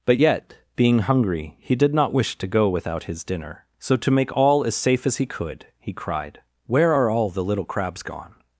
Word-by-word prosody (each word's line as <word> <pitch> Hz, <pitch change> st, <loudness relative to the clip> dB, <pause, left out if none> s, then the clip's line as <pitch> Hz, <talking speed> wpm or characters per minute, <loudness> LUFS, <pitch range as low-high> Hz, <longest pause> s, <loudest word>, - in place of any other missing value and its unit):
But 125 Hz, 0 st, +4 dB
yet, 155 Hz, +2 st, +2 dB, 0.2 s
being 120 Hz, -1 st, +4 dB
hungry, 95 Hz, -, 0 dB
he 130 Hz, -, -1 dB
did 145 Hz, +3 st, +3 dB
not 150 Hz, -4 st, +2 dB
wish 130 Hz, -5 st, 0 dB
to 95 Hz, -, -5 dB
go 105 Hz, +1 st, +2 dB
without 85 Hz, -3 st, -4 dB
his 85 Hz, 0 st, -8 dB
dinner; 85 Hz, -5 st, -8 dB
so 130 Hz, -, +1 dB
to 130 Hz, +3 st, -1 dB
make 135 Hz, 0 st, +1 dB
all 140 Hz, +2 st, +5 dB
as 115 Hz, -2 st, -1 dB
safe 130 Hz, +2 st, +1 dB
as 125 Hz, -, +1 dB
he 135 Hz, -, -1 dB
could, -, -, -9 dB
he -, -, -9 dB
cried: 75 Hz, -1 st, -7 dB, 0.3 s
"Where 155 Hz, +5 st, +4 dB
are 130 Hz, -6 st, +3 dB
all 110 Hz, -2 st, 0 dB
the 95 Hz, +1 st, -4 dB
little 100 Hz, 0 st, -2 dB
crabs -, -, -5 dB
gone? -, -, -12 dB
120 Hz, 215 wpm, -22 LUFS, 95-135 Hz, 0.3 s, all